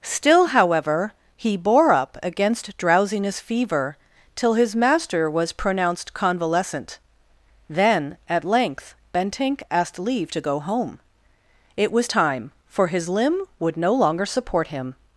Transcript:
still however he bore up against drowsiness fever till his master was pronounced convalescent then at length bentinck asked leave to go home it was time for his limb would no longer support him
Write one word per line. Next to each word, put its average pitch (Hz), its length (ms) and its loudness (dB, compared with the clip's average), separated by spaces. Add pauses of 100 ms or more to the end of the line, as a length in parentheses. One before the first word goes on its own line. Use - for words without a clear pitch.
still 320 460 4
however 175 640 2 (220)
he 208 220 -2
bore 233 340 4
up 135 320 0
against 202 540 -2
drowsiness 196 640 2
fever 165 580 -4 (380)
till 233 200 2
his 226 200 2
master 233 540 2
was 165 220 -2
pronounced 185 640 -2
convalescent 170 880 -4 (720)
then 170 480 0 (100)
at 170 160 -2
length 196 520 -2 (180)
bentinck 233 560 -2
asked 175 300 -2
leave 202 320 -4
to 160 120 -4
go 147 180 -2
home 180 400 -4 (760)
it 208 160 0
was 233 160 0
time 143 460 -2 (160)
for 190 200 0
his 170 220 -4
limb 294 360 0 (140)
would 165 180 -2
no 175 160 0
longer 185 320 2
support 180 420 -2
him 131 280 -10 (200)